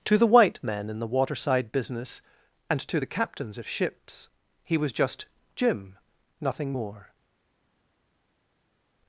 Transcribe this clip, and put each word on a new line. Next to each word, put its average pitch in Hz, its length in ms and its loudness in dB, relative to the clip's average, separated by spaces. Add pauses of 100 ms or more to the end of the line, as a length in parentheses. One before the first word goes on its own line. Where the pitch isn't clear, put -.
To 208 120 4
the 226 100 6
white 220 360 6
men 104 260 -2
in 110 100 -4
the 113 140 -4
waterside 127 580 0
business 127 520 -6 (480)
and 147 100 0
to 165 200 -4
the 131 80 -2
captains 131 500 -6
of 117 120 -10
ships - 600 -6 (340)
he 165 140 -2
was 147 160 0
just - 320 -2 (300)
Jim 101 420 -2 (420)
nothing 139 360 -4
more. 107 380 -8 (2000)